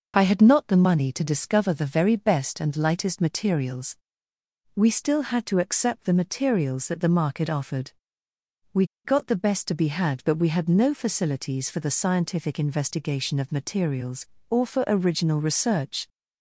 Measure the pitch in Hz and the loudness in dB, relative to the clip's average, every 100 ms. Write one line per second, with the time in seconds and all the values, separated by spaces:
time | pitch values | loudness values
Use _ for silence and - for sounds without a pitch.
0 | _ 196 190 196 214 294 - 185 185 160 | _ 2 2 6 8 6 4 2 4 2
1 | 135 - 151 151 - 214 196 151 143 160 | 0 -4 -4 -2 0 0 0 -2 -2 2
2 | 185 226 220 156 135 - 156 143 156 170 | 2 2 2 0 -2 -4 -4 0 0 0
3 | 196 - 160 - 214 165 127 127 127 - | -4 -2 -2 0 -2 0 -2 -6 -10 -12
4 | _ _ _ _ _ _ _ - 226 - | _ _ _ _ _ _ _ 2 2 2
5 | - 294 262 240 - 185 175 - 247 240 | -2 -2 0 -4 0 -2 0 0 -2 -2
6 | - 180 175 - 269 214 139 131 - 165 | 0 0 0 -2 0 0 0 -4 -4 -2
7 | 170 175 151 - 160 151 139 135 131 _ | 2 2 0 -2 -4 -4 -4 -6 -6 _
8 | _ _ _ _ _ _ _ 190 190 _ | _ _ _ _ _ _ _ -2 -2 _
9 | - 277 - 196 208 196 - 160 156 156 | -2 -2 0 0 0 -2 -4 -2 -2 0
10 | 165 131 - 156 170 165 165 180 262 294 | -2 0 -2 0 2 0 2 2 2 0
11 | 220 - 160 139 - 131 - 170 147 - | -4 -2 -2 -2 -4 -4 -4 -4 -4 -2
12 | 190 180 170 175 156 143 147 147 139 160 | 0 0 -2 -4 -4 -2 -2 -2 -4 -4
13 | 147 139 - 139 135 143 - 202 170 131 | -4 -4 -2 -4 -2 -6 -4 -2 -2 -2
14 | 123 127 - - _ 240 247 262 - 208 | -6 -10 -14 -20 _ -2 0 -2 0 0
15 | 180 160 160 151 156 - 240 190 135 - | 0 0 0 0 0 0 0 -2 -2 -8
16 | - _ _ _ | -12 _ _ _